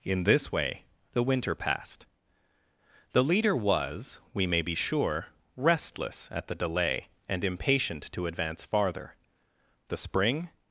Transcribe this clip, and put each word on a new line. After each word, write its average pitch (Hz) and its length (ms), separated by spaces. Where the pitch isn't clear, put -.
In 92 200
this 117 280
way 76 320
the 120 100
winter 127 320
passed. - 500
The 127 100
leader 190 320
was, 90 640
we 95 140
may 87 140
be 85 140
sure, 85 520
restless 135 720
at - 160
the - 80
delay 85 540
and 92 160
impatient 92 720
to 87 140
advance 80 360
farther. 92 520
The 87 80
spring 131 540